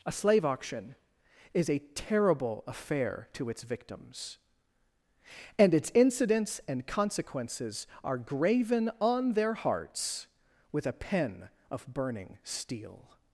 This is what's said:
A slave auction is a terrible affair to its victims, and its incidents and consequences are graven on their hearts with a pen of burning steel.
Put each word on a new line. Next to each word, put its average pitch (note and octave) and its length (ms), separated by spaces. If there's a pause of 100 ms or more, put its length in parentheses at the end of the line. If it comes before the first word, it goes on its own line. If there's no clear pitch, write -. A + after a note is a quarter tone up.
A E3 60
slave G#3 340
auction B2+ 500 (580)
is F3 160
a C#3+ 100
terrible C#3+ 840
affair A#2+ 680
to A#2+ 160
its - 140
victims, - 760 (1200)
and F#3+ 160
its D3+ 200
incidents A#3+ 760
and C3 180
consequences C3 1000 (160)
are C3 160
graven A3 720 (100)
on B3 340
their G#3+ 200
hearts - 760 (440)
with D3 140
a B2+ 60
pen G#2 580 (200)
of - 160
burning B2 580
steel. - 720 (180)